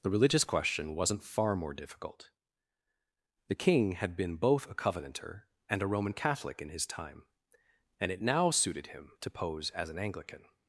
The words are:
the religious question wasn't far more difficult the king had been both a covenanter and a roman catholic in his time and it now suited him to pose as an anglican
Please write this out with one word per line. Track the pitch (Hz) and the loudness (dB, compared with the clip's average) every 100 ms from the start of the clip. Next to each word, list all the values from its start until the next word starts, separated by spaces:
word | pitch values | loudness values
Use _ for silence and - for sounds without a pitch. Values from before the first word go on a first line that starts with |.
the | 98 | 2
religious | 104 139 156 | 6 6 6
question | - 82 - - 76 | 4 2 2 -2 -4
wasn't | 78 90 104 | 0 2 0
far | - - 110 | -2 0 2
more | 95 80 | 2 -2
difficult | 71 73 - 78 - - _ _ _ _ _ _ _ _ _ _ _ _ | -6 -12 -10 -10 -10 -20 _ _ _ _ _ _ _ _ _ _ _ _
the | |
king | 101 - 165 101 | 2 6 6 4
had | 87 101 | 2 -2
been | 87 90 82 | 0 -2 2
both | 120 139 - | 4 4 0
a | |
covenanter | - 107 87 69 - - 98 _ _ - | -2 -2 -2 -8 -10 -10 -12 _ _ -4
and | 101 | 0
a | 98 | 2
roman | 104 101 | 0 0
catholic | 101 151 139 - 65 | 0 -2 0 -6 -8
in | 76 | -10
his | 80 - | -6 -6
time | - 78 71 _ _ _ _ _ _ _ _ | -6 -10 -12 _ _ _ _ _ _ _ _
and | 92 | -4
it | 92 | 0
now | 113 147 175 | 0 4 4
suited | 151 101 76 - | 4 0 -2 -10
him | - 73 - | -16 -18 -10
to | - | -10
pose | - 90 78 78 | -4 -4 -4 -6
as | 85 85 | -6 -6
an | 82 | -4
anglican | 104 90 - - - _ | -4 -6 -12 -16 -20 _